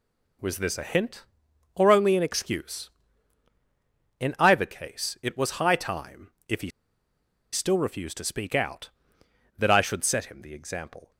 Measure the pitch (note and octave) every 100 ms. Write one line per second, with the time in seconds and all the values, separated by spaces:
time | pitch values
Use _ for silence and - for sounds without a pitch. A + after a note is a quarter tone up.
0 | _ _ _ _ G2 F2 F#2 - D#2+ E3+
1 | A3+ - _ _ _ _ _ - G3 G3+
2 | G3+ F#3+ E3 - - F2 - - - _
3 | _ _ _ _ _ _ _ _ _ _
4 | _ _ C3 D3+ F3 E3 F#2+ - E2 -
5 | - - B2 B2+ C3 - E3 F3 - E2+
6 | - - G#2+ _ - G#2+ F3+ - _ _
7 | _ _ _ _ _ - - F#3 C3+ -
8 | E2 - G2+ - G2+ C#3 E2 - - _
9 | _ _ _ _ _ - G#2 G2+ F#2+ F#2
10 | - B2 - C2+ D2 D2+ - F2+ D#2 -
11 | -